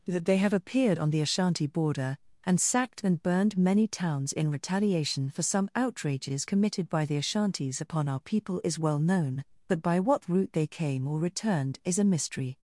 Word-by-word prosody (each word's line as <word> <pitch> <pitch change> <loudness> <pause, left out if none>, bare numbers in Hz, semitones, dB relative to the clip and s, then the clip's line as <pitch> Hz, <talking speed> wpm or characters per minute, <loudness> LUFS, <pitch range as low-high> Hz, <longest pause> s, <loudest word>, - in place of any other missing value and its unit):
That 180 -3 -2
they 190 +1 +4
have 205 +2 +2
appeared 205 -1 +2
on 155 -1 0
the 155 0 +1
Ashanti 165 0 +1
border 145 -3 -2 0.3
and 185 -2 +3
sacked 250 +4 +2
and 180 -5 +1
burned 185 +3 +1
many 190 +4 +4
towns 150 -8 -3
in 155 - 0
retaliation 155 -3 0
for 165 +5 -6
some 195 +4 +2
outrages 140 - -2
committed 200 -2 0
by 160 -3 0
the 150 0 -2
Ashantis 160 - -1
upon 155 -1 -3
our 135 -1 -2
people 210 +2 -3
is 165 -1 -1
well 155 -2 +1
known, 155 -5 +1 0.2
but 185 -4 0
by 175 +1 +2
what 275 +1 +1
route 190 +2 +1
they 155 -2 +1
came 140 -4 -3
or 155 +2 -2
returned 175 -6 -1
is 180 +3 0
a 205 - +4
mystery. 135 -7 0
170 Hz, 190 wpm, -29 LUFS, 150-195 Hz, 0.3 s, they